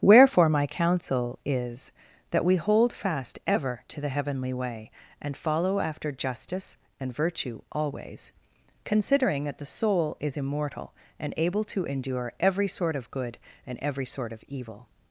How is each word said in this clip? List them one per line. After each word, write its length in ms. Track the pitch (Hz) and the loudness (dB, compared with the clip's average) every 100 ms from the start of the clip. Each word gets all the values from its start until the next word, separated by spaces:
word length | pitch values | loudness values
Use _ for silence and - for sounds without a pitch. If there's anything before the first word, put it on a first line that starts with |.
Wherefore 480 | 180 226 269 - 160 | 10 10 10 8 4
my 160 | 151 | 4
counsel 720 | 143 - 170 180 - 127 120 123 | 0 0 2 2 2 0 -2 -6
is, 460 | - 131 123 120 - _ - - _ | -2 -2 -2 -4 -6 _ -20 -20 _
that 120 | 170 | 0
we 120 | 175 | 2
hold 360 | 185 180 214 240 | 2 4 4 4
fast 480 | - 190 151 131 - | 0 -4 -2 -4 -6
ever 360 | - 196 139 123 - | -2 0 0 -6 -8
to 120 | - | -6
the 80 | 139 | -2
heavenly 420 | 139 143 135 127 | -2 -2 -2 -2
way 380 | 127 127 113 110 - - - | -4 -4 -6 -14 -20 -20 -8
and 160 | 147 139 | -8 -4
follow 420 | 160 156 185 196 | 0 0 0 0
after 320 | 165 147 151 | -2 -4 -6
justice 640 | 131 131 120 - 190 - - _ _ | -4 -4 -4 -4 -4 -4 -6 _ _
and 140 | 131 | -6
virtue 480 | 123 165 - 131 113 _ | -2 -2 -2 -6 -8 _
always, 600 | 147 151 139 - 101 - _ _ _ _ _ | -4 -4 -6 -12 -6 -6 _ _ _ _ _
considering 600 | - 214 202 277 233 143 | 0 0 4 2 2 0
that 160 | 147 - | -4 -6
the 60 | |
soul 520 | 143 - 220 190 156 - | -2 0 2 2 0 -2
is 180 | 147 143 | -4 -2
immortal 560 | 135 147 147 - - _ - _ | -2 -2 -4 -6 -12 _ -20 _
and 140 | 147 143 | -6 -2
able 260 | 170 196 | -2 -2
to 200 | 214 202 | -2 -4
endure 480 | 165 139 131 127 123 - | -2 -4 -2 -4 -4 0
every 280 | 190 185 202 | 0 2 -2
sort 280 | - 165 | 0 -2
of 160 | 147 - | -2 -6
good 260 | 135 120 - - - - | -6 -6 -8 -20 -18 -10
and 100 | 127 | -6
every 260 | 147 139 | -4 -4
sort 280 | 131 - 117 | -4 -4 -4
of 100 | 113 - | -8 -8
evil. 400 | 135 120 104 - _ _ | -8 -8 -12 -18 _ _